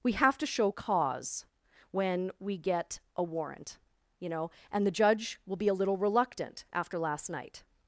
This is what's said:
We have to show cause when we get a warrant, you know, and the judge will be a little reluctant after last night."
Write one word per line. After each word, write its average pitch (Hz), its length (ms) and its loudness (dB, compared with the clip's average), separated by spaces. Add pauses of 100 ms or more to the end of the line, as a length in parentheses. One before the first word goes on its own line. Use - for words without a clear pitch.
We 247 100 2
have 277 260 4
to 311 60 -2
show 214 260 2
cause 151 760 0 (460)
when 185 480 0
we 196 180 -4
get 175 420 -2 (180)
a 180 60 0
warrant, 160 560 -6 (400)
you 180 100 -8
know, 165 220 -4 (200)
and 202 140 2
the 196 60 4
judge 214 540 2
will 190 120 -6
be 202 100 0
a 196 60 4
little 196 240 0
reluctant 208 760 -2
after 175 260 -4
last 151 300 -4
night." - 340 -12 (240)